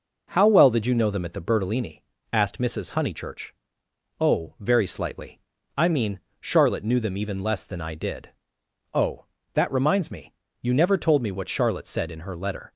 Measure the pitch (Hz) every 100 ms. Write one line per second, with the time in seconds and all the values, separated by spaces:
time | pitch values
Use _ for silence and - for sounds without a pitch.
0 | _ _ _ 180 214 202 139 113 110 120
1 | 107 98 85 98 85 110 92 120 104 -
2 | _ _ _ 113 101 - 120 113 90 -
3 | 135 82 76 - - _ _ _ _ _
4 | _ _ 156 104 80 _ 104 120 98 -
5 | 82 - 71 - _ _ _ - 175 156
6 | 107 95 _ _ - 165 139 92 104 123
7 | 107 95 104 95 101 107 - 87 82 80
8 | 104 69 - _ _ _ _ _ _ 151
9 | 95 71 _ _ _ - 165 131 139 196
10 | - - - _ _ _ 120 127 180 196
11 | - 147 113 95 90 - 120 87 - -
12 | 82 80 87 87 98 87 -